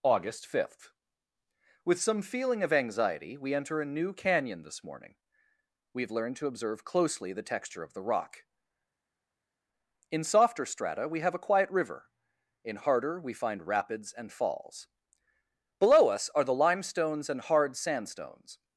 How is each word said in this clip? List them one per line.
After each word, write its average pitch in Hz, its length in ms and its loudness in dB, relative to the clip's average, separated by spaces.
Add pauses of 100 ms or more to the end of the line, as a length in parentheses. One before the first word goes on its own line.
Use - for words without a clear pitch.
August 110 440 2
fifth. - 460 -4 (920)
With 175 160 2
some 214 220 0
feeling 247 400 -2
of 156 100 2
anxiety 110 640 0
we 135 160 -4
enter 143 260 -2
a 151 60 -4
new 156 280 -4
canyon 135 500 0
this 73 200 -16
morning. 73 340 -16 (760)
We 127 80 -6
have 120 80 -4
learned 113 280 -4
to 151 100 -4
observe 110 360 -6
closely 151 500 -2
the 98 100 -8
texture - 400 -8
of 76 100 -14
the 98 80 -10
rock. - 460 -4 (1600)
In 160 140 -2
softer 214 400 4
strata 95 420 -4
we 156 140 -4
have 175 160 0
a - 80 -10
quiet 196 260 4
river, 170 400 -4 (540)
in 110 100 -6
harder 143 460 0
we 131 120 -8
find 101 360 -4
rapids 104 440 -2
and 113 200 -14
falls. - 560 -6 (920)
Below 233 300 8
us 101 260 -2
are 147 100 4
the 127 100 2
limestones 156 720 0
and 131 140 -4
hard 147 340 4
sandstones 104 840 -8 (180)